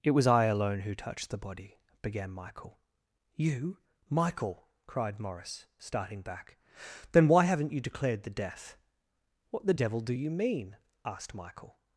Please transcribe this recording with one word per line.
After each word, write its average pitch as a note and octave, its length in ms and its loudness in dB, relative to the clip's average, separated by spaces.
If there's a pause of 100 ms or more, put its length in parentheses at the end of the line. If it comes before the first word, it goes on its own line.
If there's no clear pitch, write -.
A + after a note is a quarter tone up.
'It D3+ 80 4
was C#3 140 6
I A#2+ 200 8
alone G#2 340 2
who G2 160 -4
touched - 340 -10
the - 80 -6
body,' G2 400 -12 (240)
began G2+ 300 -6
Michael. - 480 -14 (560)
'You? D#3 420 -2 (320)
Michael!' D3 580 -2 (200)
cried A2 320 -4
Morris, F#2+ 480 -10 (100)
starting G2+ 440 -6
back. - 360 -12 (540)
'Then D#3+ 160 10
why F3 180 8
haven't D#3 260 0
you D3 80 -2
declared A#2+ 440 -2
the - 80 -8
death?' - 460 -8 (760)
'What - 160 -2
the F#3+ 60 4
devil A#2 280 2
do A#2 140 -2
you C3+ 180 -2
mean?' E3 460 -2 (280)
asked - 300 -10
Michael. - 440 -14 (180)